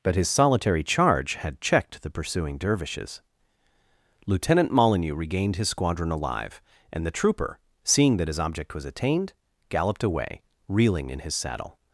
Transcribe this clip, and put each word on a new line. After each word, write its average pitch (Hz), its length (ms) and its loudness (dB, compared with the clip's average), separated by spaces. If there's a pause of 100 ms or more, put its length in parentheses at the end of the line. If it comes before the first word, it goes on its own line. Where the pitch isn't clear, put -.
But 90 120 0
his 90 140 2
solitary 117 540 2
charge 85 520 0
had - 260 -10
checked - 400 -2
the - 80 -8
pursuing 78 480 -6
Dervishes. 85 640 -6 (1040)
Lieutenant 156 460 2
Molyneux 104 420 4
regained 87 440 -2
his 110 120 -2
squadron 85 420 -2
alive, 65 500 -6 (320)
and - 120 -4
the - 60 -2
trooper, - 480 -2 (260)
seeing 135 340 4
that 82 100 0
his 78 120 -4
object 80 340 -4
was 73 100 -8
attained, 151 500 -2 (340)
galloped 92 360 0
away, 73 380 -2 (260)
reeling 95 420 2
in 67 100 -6
his 78 140 -8
saddle. - 460 -8 (140)